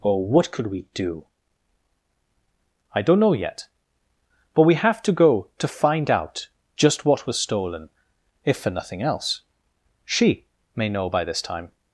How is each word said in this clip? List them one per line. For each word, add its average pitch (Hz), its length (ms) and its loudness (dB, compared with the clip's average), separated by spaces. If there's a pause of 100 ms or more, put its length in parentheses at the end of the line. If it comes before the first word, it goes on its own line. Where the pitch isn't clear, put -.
"Oh, 101 140 2
what 113 340 2
could 117 160 -6
we 95 260 -8
do?" 85 320 -6 (1700)
"I 107 80 -2
don't 170 180 4
know 214 140 4
yet. 95 340 -6 (880)
But 160 100 6
we 170 120 6
have 220 280 -2
to 208 80 2
go 151 360 4 (120)
to - 80 -4
find 147 440 -2
out 87 380 -2 (280)
just - 300 2
what 143 200 2
was 120 120 -6
stolen, 87 520 -6 (540)
if 143 140 0
for - 120 -4
nothing 90 320 -8
else. - 400 -6 (640)
She - 420 0 (300)
may 110 140 -2
know 95 200 -4
by 90 140 0
this 82 180 -6
time." 87 300 -12 (220)